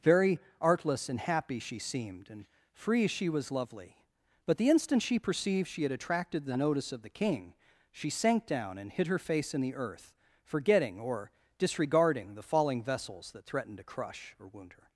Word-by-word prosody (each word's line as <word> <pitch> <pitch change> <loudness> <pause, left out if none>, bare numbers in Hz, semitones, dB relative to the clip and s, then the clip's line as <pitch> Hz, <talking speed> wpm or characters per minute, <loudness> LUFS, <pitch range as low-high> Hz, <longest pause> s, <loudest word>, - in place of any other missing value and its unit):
Very 180 +1 +7 0.2
artless 165 -5 +3
and 125 -3 -3
happy 155 -7 -1
she 115 0 -8
seemed, 100 -4 -6
and 105 -2 -16 0.3
free 225 -1 +2
she 185 -1 -1
was 150 -5 -2
lovely; 125 -3 -7 0.4
but 165 - +3
the 230 +6 +4
instant 305 -5 +5
she 240 +1 +1
perceived 190 -2 0
she 155 - -4
had 140 - +1
attracted 170 +3 -2
the 130 -2 -3
notice 140 -1 +1
of 130 -4 -9
the 105 - -15
king, 95 - -2 0.4
she 150 - -5
sank 225 +7 +3
down 115 -11 -4
and 100 +1 -11
hid 185 +7 0
her 185 0 +1
face 155 -4 -1
in 145 - 0
the 130 0 -2
earth, 135 - -8 0.3
forgetting 190 +7 +3
or 115 -3 -5 0.3
disregarding 160 - +3
the 105 - -13
falling 140 +2 +2
vessels 130 +1 -6
that - - -18
threatened - - -5
to - - -16
crush - - -9
or - - -18
wound 95 -2 -18
her. - - -30
150 Hz, 190 wpm, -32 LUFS, 120-180 Hz, 0.4 s, Very